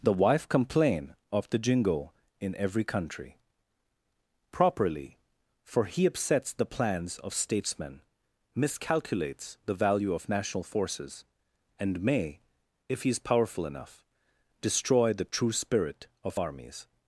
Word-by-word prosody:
The - - +6
wife 100 - +4
complain 130 - +3 0.2
of 100 0 0
the 120 - +2
jingo 120 - +2 0.3
in 95 -1 -4
every 100 +3 0
country; 95 -6 -5 1.1
properly, 80 - +2 0.4
for - - +1
he 185 +1 +3
upsets - - +1
the - - 0
plans 85 -1 -2
of - - -8
statesmen, 70 -1 -1 0.5
miscalculates 150 - -1
the 105 - 0
value 100 0 +2
of - - -8
national 100 -2 -2
forces, 70 -4 -4 0.5
and 95 -3 -2
may, 95 - +1 0.5
if 130 -1 -3
he 135 - +3
is 120 - +1
powerful 115 -8 +1
enough, 70 -3 -13 0.6
destroy 120 -4 +4
the 95 -2 -3
true 115 +5 0
spirit 115 - 0 0.2
of - - -4
armies. 60 -4 -6
100 Hz, 125 wpm, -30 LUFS, 85-125 Hz, 1.1 s, The